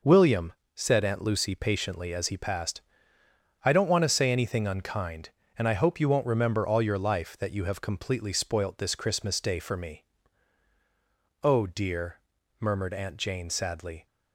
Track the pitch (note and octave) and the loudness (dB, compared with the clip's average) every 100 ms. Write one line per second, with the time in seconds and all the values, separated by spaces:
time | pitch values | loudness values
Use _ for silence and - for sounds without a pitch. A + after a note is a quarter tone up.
0 | C3+ F#3+ E3+ G2 E2 - _ - - A2+ | 8 8 8 4 -2 -14 _ -8 2 4
1 | G2+ G2 G#2+ G2+ - F#2+ A2+ G2+ - F2 | 4 0 0 0 -2 -2 0 0 -2 -6
2 | F2 F2 F2 F#2+ - F2+ E2 - _ _ | -6 -4 -4 -4 -6 -4 -6 -8 _ _
3 | _ _ _ _ _ _ C3+ E3 F#3+ F3 | _ _ _ _ _ _ 2 4 4 4
4 | D#3 - C3 B2 A#2+ A#2 G#2 F#2+ - G#2+ | 4 2 2 2 0 0 -2 -4 -6 -6
5 | F2 E2 - _ _ - A2+ G2+ E3+ - | -6 -10 -16 _ _ -4 0 2 0 2
6 | D3 C#3 A#2+ A#2 A#2 A2 G#2 A2+ A2 G2 | 2 2 2 2 2 0 2 2 2 0
7 | G2+ G2 - - G2 G2+ F#2 G2+ - G#2 | 0 -2 -4 -8 -6 -4 -4 -4 -6 -6
8 | - C3 G#2+ F#2 - A2 G2 - G2 - | -4 -4 -2 -4 -2 -2 -2 -4 -6 -4
9 | A2+ - G#2 - G#2+ E2+ - F#2 E2+ - | -4 -4 -4 -4 -2 -4 -4 -6 -8 -14
10 | _ _ _ _ _ _ _ _ _ _ | _ _ _ _ _ _ _ _ _ _
11 | _ _ _ _ D3+ C3 G2 F#2 F#2+ E2+ | _ _ _ _ 2 2 2 -2 -2 -2
12 | F2 - _ _ _ _ G#2+ G2 F#2+ G2 | -6 -10 _ _ _ _ -2 -2 -4 -6
13 | G2 D#2+ G#2 F#2 E2+ - F#2 E2 F2 D#2+ | -8 -6 -6 -6 -6 -6 -4 -6 -10 -14
14 | _ _ _ | _ _ _